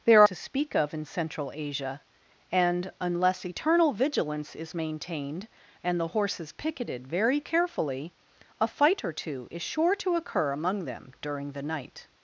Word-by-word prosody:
There 220 -2 +11
to 210 -2 +8
speak 280 - -3
of 150 0 +2
in 155 -1 -4
Central 155 -4 -4
Asia, 145 -2 -4 0.5
and 180 0 +2
unless 180 +1 +1
eternal 315 - +4
vigilance 150 - -1
is 160 +2 -8
maintained 160 +1 -4 0.4
and 175 0 +1
the 165 0 -1
horses 185 -5 -1
picketed 245 - -5
very 225 - +3
carefully, 175 - -1 0.5
a 220 - +4
fight 295 - +4
or 170 -5 -2
two 140 -5 -6
is 170 - -7
sure 335 - +2
to 370 -3 +1
occur 235 - 0
among 175 +6 -1
them 130 - -8
during 145 -1 -4
the 140 0 -7
night. 150 -2 -6
175 Hz, 155 wpm, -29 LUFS, 150-225 Hz, 0.5 s, There